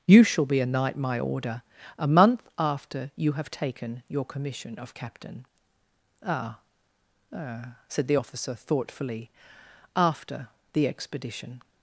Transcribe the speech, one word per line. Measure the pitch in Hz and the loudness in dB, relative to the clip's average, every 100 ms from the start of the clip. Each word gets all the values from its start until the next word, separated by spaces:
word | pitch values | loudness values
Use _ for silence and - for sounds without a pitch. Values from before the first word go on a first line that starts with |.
"You | - 214 | 12 10
shall | 220 - | 10 4
be | 135 135 | 0 0
a | |
knight | 123 131 131 | 0 0 -2
my | - 131 120 | -2 -4 -2
order | 135 135 120 117 _ - - - | -2 -4 -6 -10 _ -20 -20 -4
a | 143 | 4
month | 160 208 247 - - | 8 6 4 -8 -4
after | 156 143 - 139 131 | -2 -4 -8 -10 -10
you | - 151 | -2 -2
have | 143 151 | -2 -8
taken | - 143 - 117 120 _ | -6 -6 -6 -10 -10 _
your | 147 | -8
commission | 131 139 139 123 - 220 | -6 -8 -8 -10 -12 -14
of | 127 | -14
captain." | - 120 - - 123 127 _ _ _ _ _ _ _ | -12 -14 -14 -16 -16 -18 _ _ _ _ _ _ _
"Ah! | - 147 117 113 _ _ _ _ _ _ _ | -6 -6 -6 -12 _ _ _ _ _ _ _
ah!" | - 139 117 123 117 _ | -12 -10 -10 -14 -18 _
said | - 131 | -4 0
the | |
officer, | 143 117 127 - | 0 0 -10 -10
thoughtfully, | 117 - 143 120 - 135 113 120 _ - - - - - | -10 -4 -4 -4 -10 -8 -8 -12 _ -20 -20 -20 -20 -6
"after | - 170 151 - 123 120 _ _ | 2 2 0 -10 -12 -12 _ _
the | 151 135 | -2 -2
expedition." | - - 143 120 - 117 127 _ _ | -4 -12 -10 -10 -12 -14 -16 _ _